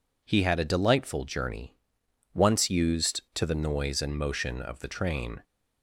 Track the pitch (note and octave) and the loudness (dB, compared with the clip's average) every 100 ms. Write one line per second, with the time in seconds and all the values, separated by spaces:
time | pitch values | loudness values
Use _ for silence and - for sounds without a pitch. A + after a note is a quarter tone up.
0 | _ _ - G#2+ F#2 E2+ D#2 F2+ G#2 C3 | _ _ 0 2 4 2 2 2 4 2
1 | - D2 C2+ - B1+ A1 A1+ _ _ _ | 0 -6 -4 -4 -4 -6 -12 _ _ _
2 | _ _ _ E2+ G2+ A2 - F2+ E2 E2 | _ _ _ 2 4 4 2 2 2 2
3 | D#2 - _ - D#2+ D#2+ D#2 C#2+ C#2+ C#2 | 0 -4 _ -4 0 0 0 0 0 -2
4 | D2 D2 D2 C#2 B1+ B1+ A#1 A#1 - - | -4 -2 -2 -2 -4 -6 -8 -10 -12 -4
5 | F#2 D2 A#1 - _ _ _ _ | -2 -2 -6 -10 _ _ _ _